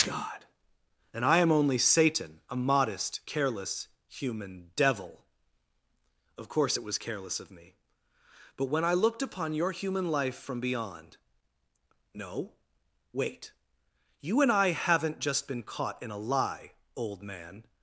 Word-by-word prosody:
God! - - -6 0.7
And 115 +2 -2
I 165 +5 +7
am 170 -2 +5
only 145 -4 +4
Satan, 150 - +5
a 125 - -6
modest, 125 -6 +1
careless, 125 - -2 0.2
human 100 -9 -8
Devil! 135 -9 +1 1.1
Of - - -12
course, - - +2
it - - -2
was 105 - -1
careless 100 -5 -5
of - - -15
me. 85 0 -21 0.8
But 135 - 0
when 155 +5 0
I 170 - +3
looked 225 +7 +2
upon 165 -11 -4
your 170 +5 0
human 190 0 -2
life 140 -5 0
from 125 -3 -7
beyond... 110 -10 -5 1.0
no, - - -7 0.6
wait: - - -4 0.7
You 215 - +2
and 275 -4 +6
I 195 -4 +5
haven't 160 -2 +2
just 140 -1 0
been 120 -4 -5
caught - - -6
in 115 - -8
a 105 - -7
lie, 130 +6 -2 0.2
old 100 -4 -6
man! 100 +2 -12
135 Hz, 140 wpm, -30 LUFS, 105-160 Hz, 1.1 s, I